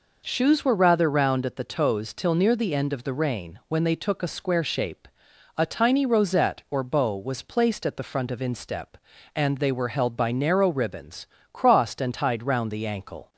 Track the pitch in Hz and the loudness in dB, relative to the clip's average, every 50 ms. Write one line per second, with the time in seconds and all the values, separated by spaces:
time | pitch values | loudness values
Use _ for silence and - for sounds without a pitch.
0 | _ _ _ _ - - - - 247 277 311 294 - 277 226 175 185 175 175 160 | _ _ _ _ -10 -10 -2 2 4 4 4 4 2 0 2 4 6 6 6 6
1 | 170 151 139 147 139 135 131 131 127 127 - - 123 - - - 156 131 113 104 | 4 2 4 2 2 4 2 2 0 -2 -4 -6 -8 -6 -2 0 2 2 2 0
2 | 110 - - - - 175 165 170 185 214 240 214 233 190 147 139 139 143 139 120 | -2 -6 -8 -2 0 0 2 4 2 2 2 2 0 -2 0 -2 -2 -2 -4 -4
3 | 127 135 127 139 160 147 123 101 87 82 85 - _ _ 156 160 165 165 165 160 | -4 -6 -2 -2 -2 -2 -2 -4 -6 -10 -14 -18 _ _ -2 0 2 0 0 0
4 | - - 190 - - 160 - - _ 185 175 170 156 - - - 107 87 80 _ | -2 -4 -2 -2 -4 -8 -8 -8 _ 0 0 0 0 -2 -2 -2 -4 -4 -6 _
5 | - - _ _ _ _ _ _ - _ _ - 165 - - - 226 240 262 277 | -20 -20 _ _ _ _ _ _ -20 _ _ -2 -2 -2 0 0 2 2 4 2
6 | 277 247 233 214 208 175 185 170 127 101 - - _ _ 147 139 131 127 156 147 | 2 2 2 2 2 2 2 2 2 2 0 -6 _ _ -4 -4 -2 0 0 0
7 | 131 113 101 98 98 127 131 - - - - 240 233 233 214 - - 151 - - | 2 0 -2 -4 -6 -6 -8 -8 -10 -4 0 0 0 0 0 -2 -6 -6 -6 -6
8 | 131 - - 139 127 120 127 117 131 123 123 - - - 110 85 - _ - - | -12 -6 -4 -4 -4 -4 -4 -4 -4 -4 -4 -6 -6 -8 -8 -8 -8 _ -18 -20
9 | _ _ - - - - _ 156 147 139 143 123 143 139 131 123 123 117 - 143 | _ _ -20 -20 -20 -8 _ -2 0 0 0 0 0 -2 0 0 -4 -2 0 0
10 | 123 120 117 120 120 117 120 127 143 151 180 196 196 185 151 135 117 101 87 85 | 0 0 0 0 -2 0 0 0 0 0 2 2 2 2 2 0 -2 -2 -4 -10
11 | 69 76 - - - _ _ _ _ _ - - - 254 220 147 117 - - - | -12 -14 -16 -18 -18 _ _ _ _ _ -10 2 4 6 6 6 4 0 -4 -4
12 | 135 123 120 - 147 131 120 113 117 135 131 123 117 110 104 107 110 107 104 98 | -4 -4 -2 -2 -2 -2 -2 -2 -2 -2 0 0 0 -2 -4 -4 -4 -6 -6 -8
13 | 92 - 90 76 - _ _ | -10 -12 -14 -14 -16 _ _